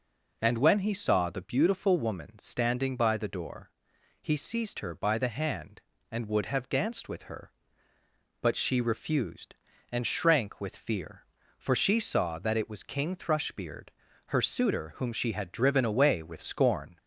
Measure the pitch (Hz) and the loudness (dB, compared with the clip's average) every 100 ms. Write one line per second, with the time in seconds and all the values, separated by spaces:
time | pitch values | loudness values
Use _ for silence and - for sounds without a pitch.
0 | _ _ _ _ 113 117 143 202 202 202 | _ _ _ _ 0 4 4 4 0 0
1 | - 98 87 92 - 123 170 190 202 175 | 2 2 2 -4 -2 2 2 2 2 2
2 | 113 95 76 - - - 117 123 135 123 | 0 -4 -10 -10 -6 0 0 0 -2 2
3 | 117 110 104 92 80 - - _ _ _ | 2 2 -2 -4 -6 -10 -16 _ _ _
4 | _ _ - 151 - 233 220 - 90 85 | _ _ -2 0 0 -2 -4 -4 -8 -2
5 | 104 113 123 110 156 95 76 - _ _ | 0 0 -2 -2 -4 -4 -8 -18 _ _
6 | _ 120 107 107 104 139 131 131 196 240 | _ -6 0 0 0 -4 -2 -2 -2 -4
7 | - 90 - - - _ _ _ _ _ | -8 -10 -8 -12 -14 _ _ _ _ _
8 | _ _ _ _ 123 - - 127 117 110 | _ _ _ _ 0 0 0 2 2 -2
9 | - 151 92 87 - - _ _ _ 120 | 0 0 0 -6 -18 -20 _ _ _ -4
10 | 117 - 170 151 104 - 98 - - 104 | -2 0 4 4 2 -6 -8 -6 -4 -4
11 | 85 - _ _ _ _ - 127 - 226 | -4 -14 _ _ _ _ 0 2 2 2
12 | - 107 87 82 104 110 110 107 - 139 | 2 0 0 -2 0 0 -2 -6 -6 -6
13 | 151 180 - 151 - - 85 82 - _ | -4 -6 -2 -2 -2 -6 -8 -10 -16 _
14 | _ _ _ 131 - - 247 104 78 - | _ _ _ 0 2 2 2 2 -4 -4
15 | 123 113 120 101 92 - 131 135 120 107 | -4 -2 -2 -2 -6 2 2 4 2 4
16 | 143 92 80 82 - - 131 85 71 - | 4 2 -4 -4 -4 2 2 2 -6 -16